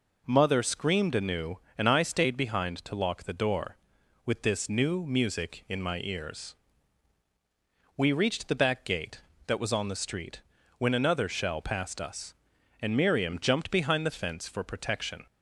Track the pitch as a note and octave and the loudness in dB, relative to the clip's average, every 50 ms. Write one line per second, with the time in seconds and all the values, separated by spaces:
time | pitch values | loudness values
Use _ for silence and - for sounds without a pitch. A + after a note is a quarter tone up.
0 | _ _ _ _ _ - B2 C3+ D3+ D3 C#3+ B2 A#2 - - - - D3+ F3+ G3+ | _ _ _ _ _ 4 6 6 6 6 6 2 2 0 -4 -2 0 2 2 4
1 | G3+ F3+ B2 G#2+ G2 F#2+ F2+ E2 D#2+ E2 F2+ - _ _ _ - G#2+ A2+ B2+ D3+ | 2 2 0 0 0 0 -2 -2 -4 -6 -8 -10 _ _ _ 2 4 4 6 4
2 | E3 - - - D#3+ C3 B2 B2 C#3 A2+ A2+ G2 F2+ F2 F2 - - - G#2+ G2+ | 2 0 2 2 2 2 2 -2 -4 0 0 -2 -2 -2 -4 -8 -10 -8 -4 -2
3 | G2 F2+ F2 - - - F2 E2+ A#2 G#2+ G2+ E2 - - - _ _ _ _ _ | 0 -2 -2 -4 -6 -10 -4 -2 0 0 0 -2 -4 -6 -12 _ _ _ _ _
4 | _ _ _ _ _ - A2+ - - A2 G2+ - - - G#2 A#2 C3+ D#3 F3 F#3 | _ _ _ _ _ -4 -4 0 2 0 0 0 -2 -2 0 2 2 2 0 -4
5 | F3+ D3 B2+ B2+ B2 G#2 - F2 E2+ - - - _ - F#2+ F#2+ F#2 F2+ F2 F2 | -4 0 2 2 2 2 0 -4 -6 -6 -10 -20 _ -6 -6 -4 -2 -4 -4 -4
6 | - G2+ F#2+ E2+ D2+ - - - - - - _ _ _ _ _ _ _ _ _ | -4 -6 -6 -6 -6 -10 -10 -12 -14 -16 -16 _ _ _ _ _ _ _ _ _
7 | _ _ _ _ _ _ _ _ _ _ _ _ _ _ _ _ _ _ _ - | _ _ _ _ _ _ _ _ _ _ _ _ _ _ _ _ _ _ _ 2
8 | C#3 C#3+ C#3+ D3 G3+ A#3 - - - - D3+ - C#3+ B2+ B2+ - _ - F#2+ E2 | 4 4 4 4 2 0 0 -4 -2 -2 2 4 4 2 2 -2 _ -2 -2 -2
9 | D#2+ - - - - _ _ _ - - A#2 G#2+ A#2 G2+ A#2+ G#2 G#2 G2+ F#2+ - | -2 -8 -14 -20 -20 _ _ _ -4 -2 -2 -2 0 0 0 0 0 -2 -4 -6
10 | - - - F#2 E2 F#2+ - - _ _ _ _ _ _ _ _ B2 B2 B2+ B2 | -6 -6 -6 -8 -8 -10 -14 -18 _ _ _ _ _ _ _ _ 2 2 4 4
11 | C3 D#3 F3 C#3 G#2+ F2+ - - - F#2 E2 D#2+ - - A2 F#2+ F#2 - - - | 4 2 2 2 0 -2 -2 -2 -2 -2 -2 -4 -4 -4 -4 -4 -4 -6 -8 -8
12 | D2+ C#2+ - - - - - _ _ _ _ _ _ _ _ _ - G#2+ A2 B2+ | -10 -10 -10 -12 -14 -14 -18 _ _ _ _ _ _ _ _ _ -4 0 2 2
13 | E3+ G3+ F3 A#2 F#2 E2 F2 F2 - C3 C3 E3 E3 - - F#3 C#3+ C3+ D#3+ D#3 | 2 4 2 2 0 0 -2 -2 2 2 2 2 2 0 0 0 2 2 0 2
14 | D#3 D#3 - - - F2 E2 E2 - - - G2+ G2 - - - - - G#2+ - | 0 -2 -4 -2 -6 -6 -6 -6 -10 -8 -6 -6 -6 -6 -8 -6 -4 -4 -4 -4
15 | - - - - - _ _ _ | -4 -10 -10 -12 -16 _ _ _